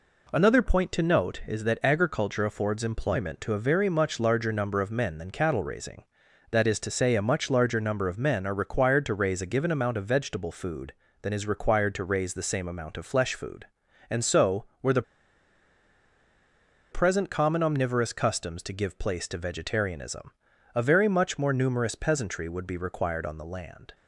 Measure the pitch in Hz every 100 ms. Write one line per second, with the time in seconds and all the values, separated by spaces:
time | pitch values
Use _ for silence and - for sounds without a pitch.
0 | _ _ _ 131 202 254 - 185 180 -
1 | 165 156 92 - - 110 110 113 127 156
2 | 175 - 101 - 107 - 104 107 117 113
3 | - 92 87 71 - 104 117 175 202 160
4 | 156 - 113 117 113 107 101 98 98 113
5 | 107 78 90 - 156 123 71 55 - -
6 | - _ _ _ _ 113 110 104 - -
7 | 127 113 104 151 - 127 123 117 107 104
8 | 95 92 143 110 98 101 98 120 127 139
9 | 139 101 95 90 92 120 170 147 123 113
10 | 98 135 139 104 104 - 92 73 69 -
11 | _ _ 98 104 104 101 - 107 104 95
12 | 90 95 90 - - 101 87 87 78 -
13 | - 131 127 - 53 50 - _ _ _
14 | - 117 - 170 107 98 - _ 127 131
15 | - _ _ _ _ _ _ _ _ _
16 | _ _ _ _ _ _ _ _ _ -
17 | 180 190 190 - 151 165 160 143 127 123
18 | 117 - 120 - 87 85 - 95 98 -
19 | 110 87 - 90 87 82 78 110 98 80
20 | 62 - - _ _ _ _ 120 120 175
21 | 214 180 180 - 143 131 131 123 113 -
22 | - 151 104 - 82 87 90 90 90 -
23 | 87 82 80 78 80 90 87 - - -